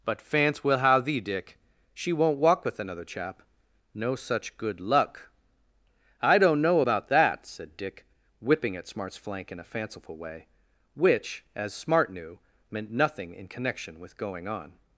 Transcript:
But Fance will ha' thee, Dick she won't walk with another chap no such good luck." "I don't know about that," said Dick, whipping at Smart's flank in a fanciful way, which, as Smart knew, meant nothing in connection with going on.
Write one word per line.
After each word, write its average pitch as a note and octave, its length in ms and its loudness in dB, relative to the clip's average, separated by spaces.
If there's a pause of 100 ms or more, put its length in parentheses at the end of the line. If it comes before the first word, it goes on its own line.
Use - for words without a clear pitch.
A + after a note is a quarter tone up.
But A2 160 -2
Fance D3 420 2
will C#3 160 4
ha' C3 240 6
thee, C#3 160 -2
Dick G2 380 -6 (360)
she - 200 -4
won't D#3 260 2
walk E3 260 4
with - 140 -2
another F2+ 260 -8
chap F#2 380 -10 (500)
no A#2+ 220 -2
such - 420 -4
good G#2+ 220 -4
luck." A#2 500 0 (920)
"I D#3 160 6
don't E3 240 6
know E3 200 4
about A#2+ 300 2
that," C3+ 380 4
said D2+ 300 -16
Dick, - 300 -10 (340)
whipping A#2 360 0
at F2 100 -12
Smart's F#2+ 300 -10
flank G2 340 -10
in F2+ 80 -12
a E2+ 60 -16
fanciful G#2 520 -12
way, D#2+ 300 -14 (480)
which, C#3+ 500 0 (100)
as G#2 200 -8
Smart D#3 380 0
knew, E2+ 260 -12 (320)
meant G#2+ 200 -8
nothing A2 440 -2
in F#2+ 140 -16
connection A#2+ 500 -8
with F2+ 180 -18
going F#2 300 -8
on. F2 320 -10 (180)